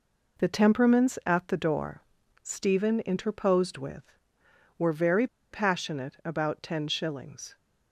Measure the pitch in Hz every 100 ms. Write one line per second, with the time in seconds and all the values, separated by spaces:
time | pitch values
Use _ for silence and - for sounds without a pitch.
0 | _ _ _ _ 180 - 214 214 247 240
1 | 254 - - 175 - 185 165 143 147 147
2 | _ _ _ _ - - 202 190 214 226
3 | - 190 220 - 202 185 180 - 139 151
4 | _ _ _ _ _ _ _ _ 170 156
5 | 170 185 247 _ _ - 208 175 - 147
6 | 131 _ 165 160 156 - - 160 151 -
7 | 165 139 - - - - _ _ _